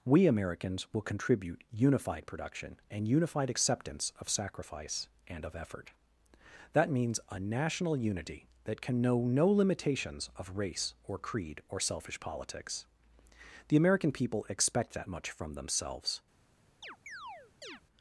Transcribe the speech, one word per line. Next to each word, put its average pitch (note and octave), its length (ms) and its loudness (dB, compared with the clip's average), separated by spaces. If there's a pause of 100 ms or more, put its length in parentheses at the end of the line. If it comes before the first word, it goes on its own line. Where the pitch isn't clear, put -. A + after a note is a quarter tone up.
We D#3 220 8
Americans F#2+ 640 2
will A2 120 -2
contribute F#2+ 680 0
unified A2 540 2
production - 540 -10 (100)
and G#2 180 -4
unified C#3 440 2
acceptance - 720 0
of - 80 -10
sacrifice - 800 -6 (180)
and D#2+ 180 -8
of D#2 120 -8
effort. - 340 -12 (840)
That D#3+ 160 4
means B2 300 0 (120)
a F#2+ 100 -8
national D3 560 0
unity G2+ 500 -4 (160)
that G#2+ 180 -6
can B2 200 0
know B2 220 4
no C3+ 260 4
limitations D#3+ 880 2
of F#2 200 -10
race - 460 -4
or G2 160 -6
creed D#2+ 500 -6
or F#2+ 120 -6
selfish - 400 -4
politics. - 680 -8 (800)
The D3+ 100 4
American F3 360 6
people A2 360 -2
expect - 440 0
that - 160 -8
much F2 240 -8
from D#2 240 -8
themselves. - 640 -4 (1800)